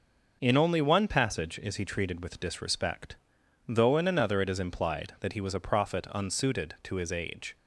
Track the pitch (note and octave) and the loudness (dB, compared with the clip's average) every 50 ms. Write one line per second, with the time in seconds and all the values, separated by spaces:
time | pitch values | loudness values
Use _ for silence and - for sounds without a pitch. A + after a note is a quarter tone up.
0 | _ _ _ _ _ _ _ _ C3+ B2 B2+ C#3+ D#3+ F3 E3+ D#3+ D3 C#3+ E3 G3 | _ _ _ _ _ _ _ _ 2 4 6 6 6 4 4 2 4 6 6 4
1 | G#3+ G3+ - C#3+ A#2+ G2+ - - D#2+ D#2+ - - - G#2 G2 - G2+ - - - | 4 4 2 2 2 2 0 -4 -4 -4 -6 -8 -6 -6 -4 -4 -6 -4 -2 -2
2 | G2 F2+ F2+ E2+ F2 E2+ - - F2+ F2 - - - - - - - F2 - - | -2 -2 -2 -6 -6 -10 -8 -6 -6 -6 -6 -6 -4 -6 -2 -2 -2 -4 -4 -6
3 | - - - _ _ _ _ _ _ _ _ _ _ - A2+ A2 A2+ B2 C#3 D#3 | -12 -18 -18 _ _ _ _ _ _ _ _ _ _ -2 4 4 6 6 6 4
4 | E3+ F#3+ F3+ E3+ A#2 G2+ G#2 G2 G2 F#2 F#2+ F#2+ F#2 F2+ - - F2+ E2 D#2 D2+ | 2 2 2 2 2 2 2 2 2 0 0 -2 -4 -4 -2 -2 -2 -2 -2 -4
5 | - - - - - G2 - G#2+ F#2+ F#2+ F#2 F#2 - - - G#2+ F2+ - - F#2 | -6 -10 -12 -6 -6 -6 -4 -4 -4 -4 -4 -6 -2 0 2 2 2 0 -4 -6
6 | - - - G2+ G2 F#2+ - - - C3+ B2+ G2 D#2+ D2+ - - - - G2 F#2 | -6 -4 -6 -4 -4 -4 -2 -2 -2 0 0 -2 -6 -6 -10 -16 -10 -6 -4 -4
7 | F2 E2+ F2+ E2+ E2 - - - - - - _ _ | -4 -4 -4 -6 -6 -8 -10 -12 -14 -14 -16 _ _